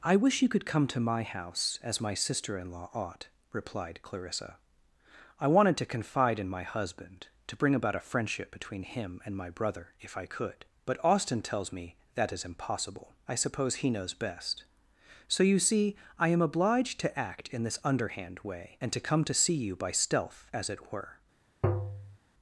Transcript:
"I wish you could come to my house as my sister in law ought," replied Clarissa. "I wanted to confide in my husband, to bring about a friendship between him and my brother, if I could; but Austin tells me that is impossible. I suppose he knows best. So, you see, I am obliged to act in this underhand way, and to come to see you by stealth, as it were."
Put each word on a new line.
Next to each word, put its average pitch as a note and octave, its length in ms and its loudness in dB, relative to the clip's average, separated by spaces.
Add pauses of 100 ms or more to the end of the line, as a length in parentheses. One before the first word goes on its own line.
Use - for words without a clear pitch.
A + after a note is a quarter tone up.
"I E3+ 120 6
wish B3+ 260 6
you B3 80 6
could - 160 2
come D3 220 4
to - 120 -2
my A#2 220 2
house - 640 -4
as A#2 180 -2
my G#2 140 -2
sister - 420 -2
in F2+ 140 -8
law F2 200 -10
ought," F#2+ 360 -8 (240)
replied F#2+ 500 -6
Clarissa. - 560 -8 (800)
"I C#3+ 80 2
wanted F3+ 300 8
to B2+ 80 -2
confide A#2 540 2
in F#2+ 100 -4
my F#2 140 -4
husband, F#2 640 -6 (180)
to - 100 -10
bring C#3+ 200 4
about G#2+ 200 2
a - 120 -6
friendship A2 420 -2
between G2 320 -10
him F#2 440 -8
and G2+ 120 -6
my F2+ 140 -8
brother, F#2 500 -4
if - 160 -12
I F#2 80 -6
could; - 400 -6 (220)
but B2+ 180 -2
Austin E3 380 4
tells G2+ 280 -4
me F2 260 -10 (180)
that A2 180 0
is F2+ 100 -8
impossible. - 720 -6 (140)
I B2+ 80 -4
suppose C3 400 0
he C3+ 160 0
knows F#2+ 240 -4
best. - 480 -6 (640)
So, - 160 2
you G3 160 6
see, G#3 360 2 (220)
I E3 120 4
am E3+ 120 6
obliged G3+ 600 2
to - 180 -2
act G2 300 -6
in A#2 120 -4
this A2+ 220 -2
underhand G2+ 560 0
way, F2 420 -10
and B2 120 -2
to - 60 -2
come D#3 260 2
to - 100 -2
see - 200 4
you G#2 200 -2
by F#2 160 -4
stealth, - 600 0
as A2+ 160 -4
it - 240 -8
were." - 300 -8 (1200)